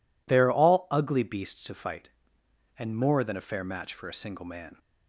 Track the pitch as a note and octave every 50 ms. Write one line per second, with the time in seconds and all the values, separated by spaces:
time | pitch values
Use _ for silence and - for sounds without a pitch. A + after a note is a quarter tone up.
0 | _ _ _ _ _ - C3+ B2+ B2+ B2+ - C#3 D3+ E3+ F3+ F3+ - _ C#3 D3
1 | D3 B2+ D3 C3 A2+ F#2+ - G2 F#2+ - - - - - F#2 - - F2 E2 E2+
2 | _ _ _ _ _ _ _ _ _ _ _ _ _ _ _ - A#2+ A2 A2 A2+
3 | B2+ C#3 D3 C#3 A#2+ A2 G2+ F#2 - - A2 F#2+ F#2+ F#2 F#2+ F2+ E2 - - -
4 | - F2+ - - - G#2+ F#2+ F2 F2+ F2 E2+ F2 E2 D2+ - _ _ _ _ _
5 | _